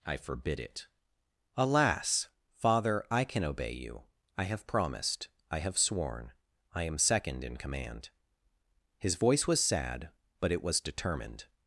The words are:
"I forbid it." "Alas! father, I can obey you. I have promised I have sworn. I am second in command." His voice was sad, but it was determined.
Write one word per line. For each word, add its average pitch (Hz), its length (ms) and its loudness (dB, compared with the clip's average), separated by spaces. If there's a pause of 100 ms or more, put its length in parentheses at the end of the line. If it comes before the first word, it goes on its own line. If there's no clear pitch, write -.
"I 71 120 -2
forbid 67 420 -4
it." - 280 -10 (680)
"Alas! 135 720 4 (240)
father, 113 580 2
I 123 120 2
can 113 200 0
obey 67 300 -2
you. 58 320 -10 (320)
I 98 80 -2
have 104 220 -6
promised 78 640 -2 (240)
I 80 80 -2
have 92 180 -2
sworn. 62 540 -2 (420)
I 85 100 -2
am 80 140 -2
second 71 460 2
in 60 140 -8
command." 62 540 -8 (880)
His 90 180 0
voice 131 300 4
was 165 160 2
sad, 65 480 -2 (300)
but 85 120 2
it 87 100 0
was 85 180 0
determined. 78 680 -4 (200)